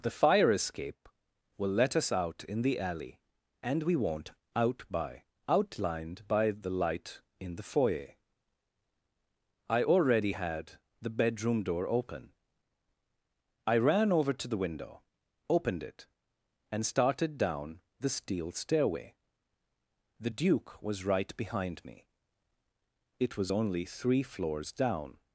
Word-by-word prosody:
The - - 0
fire - - +7
escape - - -2 0.5
will 100 - -1
let 120 +10 +3
us 160 - +3
out 85 -3 -1
in 110 +3 -3
the 135 -1 +2
alley, 85 -8 -6 0.4
and 145 +6 -1
we 175 +2 +3
won't 75 - -2 0.2
out 115 +2 +1
by - - -5 0.2
outlined 85 +5 -1
by 110 +1 +4
the 100 -3 -5
light 85 -2 -2 0.2
in 90 -2 -8
the - - -10
foyer." - - 0 1.5
I 115 +2 +4
already 120 - +5
had 85 -5 -6 0.2
the 115 - -4
bedroom 115 -1 +1
door 90 +1 -1
open. 120 +1 -3 1.4
I 115 +1 +5
ran 190 - +5
over 150 -4 +4
to 125 - -5
the 110 -3 -2
window, 85 -6 -5 0.5
opened - - +1
it, - - -13 0.6
and 110 +1 -1
started 145 +5 +2
down 75 +4 -2 0.2
the 140 +2 0
steel 90 -9 -3
stairway. - - 0 1.0
The 120 +1 -3
Duke 150 - +1
was 105 -3 -4
right 95 -1 0
behind 95 -6 -4
me. - - -18 1.1
It 125 -1 0
was 100 -2 -1
only 95 -4 0
three 125 +8 +1
floors 75 - -5
down. - - -2
105 Hz, 130 wpm, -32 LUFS, 90-125 Hz, 1.5 s, fire